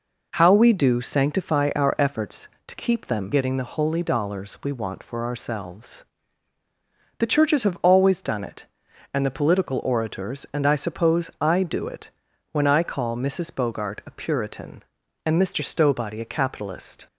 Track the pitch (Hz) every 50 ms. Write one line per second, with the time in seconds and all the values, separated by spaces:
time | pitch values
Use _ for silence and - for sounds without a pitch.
0 | _ _ _ _ _ _ - - 165 175 202 208 233 240 220 170 147 127 120 120
1 | 123 - - 147 135 143 - 190 - - 160 143 143 147 - - 143 139 - -
2 | 143 139 - 113 107 - - - - - _ _ _ - - - - - 233 233
3 | - - 120 107 95 101 139 139 131 131 131 131 127 - - - 151 156 160 170
4 | 170 170 143 117 104 101 101 98 101 107 - - - 143 143 120 110 95 95 90
5 | - - - 117 117 120 120 - - - 113 104 95 90 90 107 113 - - -
6 | - _ _ _ _ _ _ _ _ _ _ _ _ _ _ _ _ _ _ _
7 | _ _ _ _ 233 220 - 302 311 302 302 277 - - 175 - - 180 185 190
8 | 190 190 185 - _ - 113 104 98 - - - - _ _ _ _ _ _ -
9 | - _ - 139 139 135 135 - 147 151 175 190 175 - 135 127 - 131 123 117
10 | 113 107 - - 95 104 135 139 - - - 143 143 143 147 139 - 165 - -
11 | 170 165 165 170 170 - _ _ 151 156 170 190 190 156 - 92 101 - - -
12 | - - _ _ _ _ _ _ _ _ - 147 143 143 143 156 175 - - 143
13 | 123 117 117 120 123 139 - - 170 - _ - 127 117 110 - 107 98 104 -
14 | _ - _ - - - 151 131 107 107 - - - - 90 - - _ _ _
15 | _ _ _ _ _ 160 160 165 190 - - - 147 - - - 156 147 135 -
16 | 117 104 107 110 113 _ - - 139 131 - - 107 98 92 - - - - -
17 | - _ _